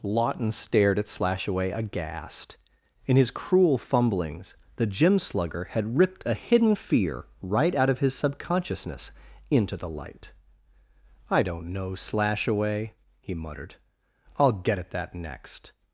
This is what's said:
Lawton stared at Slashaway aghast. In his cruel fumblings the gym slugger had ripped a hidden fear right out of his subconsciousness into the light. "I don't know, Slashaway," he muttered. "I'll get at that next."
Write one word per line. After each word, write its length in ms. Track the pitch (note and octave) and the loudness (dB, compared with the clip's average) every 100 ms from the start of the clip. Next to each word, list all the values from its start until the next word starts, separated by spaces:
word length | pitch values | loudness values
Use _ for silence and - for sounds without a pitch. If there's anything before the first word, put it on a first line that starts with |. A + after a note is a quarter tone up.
Lawton 480 | G2+ A2 A#2+ F3+ A2 | 0 0 0 0 -4
stared 460 | - - A2+ G2+ G2 | -4 2 4 4 4
at 80 | G#2 | -2
Slashaway 640 | - F#2 F#2+ - F#2 F#2 | -2 -2 -2 -2 -2 -2
aghast. 840 | A2+ A2 G2 D#2+ D#2+ D#2+ - - - _ _ _ _ | -4 -4 -6 -6 -8 -8 -10 -12 -18 _ _ _ _
In 120 | - C3 | 2 4
his 140 | B2+ | 4
cruel 460 | - - F#3 F3+ B2+ | -2 2 4 4 2
fumblings 760 | - B2 A#2+ F#2+ D#2+ E2 F#2+ - _ - | 0 2 2 0 -2 -6 -12 -18 _ -2
the 80 | |
gym 340 | A2 G2 E3 G3 | -2 4 4 4
slugger 460 | - G2 E2+ F2 | 2 -2 -2 -4
had 320 | - A#2 G#2+ B2+ | -4 -2 0 2
ripped 280 | F#3 - | 2 0
a 80 | A#2 | -4
hidden 420 | A2+ - A#3 A3 | -4 2 4 4
fear 520 | G#3 - C3 F2 B1+ - - | 2 2 2 2 -2 -10 -12
right 340 | F#2 G#2+ D#3+ E3+ | -2 2 2 2
out 140 | C3 | 2
of 100 | B2 | 2
his 160 | C#3 - | 0 2
subconsciousness 960 | C#3+ A#2+ - F3+ - F#2 - C#2+ - - - - - | -2 -2 -2 -2 -2 -6 -6 -8 -10 -14 -20 -20 0
into 260 | C3+ G2 F#2 | 2 2 -4
the 140 | F2 | -6
light. 420 | D2+ - - - - _ _ _ _ _ _ - - - | -8 -10 -16 -20 -20 _ _ _ _ _ _ -20 -20 0
"I 140 | F3 | 0
don't 300 | G2+ E2+ E2 | 2 -4 -6
know, 220 | F#2+ F#2+ F#2+ | -6 -4 -6
Slashaway," 960 | - G#2+ G#2 G#2+ - G#2 G#2 G#2+ A2 _ _ _ | -2 0 2 2 0 0 0 -2 -6 _ _ _
he 140 | - | -8
muttered. 420 | E2+ D#2+ D2 D2 - _ _ _ _ - - | -6 -6 -10 -14 -16 _ _ _ _ -16 2
"I'll 160 | C#3+ | 2
get 240 | G#2 G2 G2 | 2 0 -2
at 140 | F2 | -4
that 220 | F#2+ E2 | -8 -8
next." 580 | F2 D#2+ B1+ - - - _ _ | -8 -10 -12 -14 -16 -18 _ _